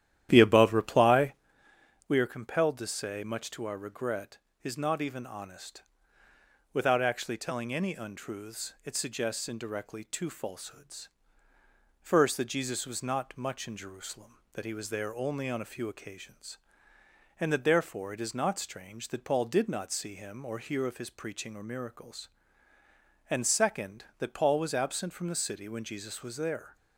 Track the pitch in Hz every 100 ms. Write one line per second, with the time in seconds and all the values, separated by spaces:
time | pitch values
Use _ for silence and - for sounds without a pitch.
0 | _ _ - 127 107 110 113 113 - 131
1 | 117 127 139 - _ _ _ _ _ _
2 | _ 139 123 127 113 - 160 131 110 -
3 | 104 104 107 113 - - 110 101 101 101
4 | 127 104 82 - _ _ 135 127 147 156
5 | 147 127 117 107 98 92 - - _ _
6 | _ _ - _ _ _ _ 135 127 127
7 | 123 120 - 117 - 123 117 139 196 123
8 | 107 98 - 101 107 113 - - - -
9 | 131 113 113 - - 113 113 104 - 110
10 | 107 - 170 - 104 92 - - 143 -
11 | - _ _ _ _ _ _ _ _ _
12 | - 170 139 - 120 135 127 120 - 117
13 | 127 131 127 - 127 127 - 101 95 95
14 | - - 110 - _ - 107 107 104 110
15 | 107 117 135 143 131 120 107 - 110 -
16 | - 95 - - - - _ _ _ -
17 | - _ _ _ 160 147 139 170 - 104
18 | 98 107 113 123 160 196 - 95 92 110
19 | - 123 - 131 120 180 220 120 92 -
20 | 104 95 101 107 135 113 - 143 127 -
21 | 117 - 113 104 110 107 107 127 120 -
22 | 120 - - _ _ _ _ _ _ _
23 | _ _ _ 135 120 - 220 - 98 107
24 | - _ 135 - 147 151 160 131 139 -
25 | 180 - 175 175 - 98 104 113 110 104
26 | 107 - 123 120 160 139 - - _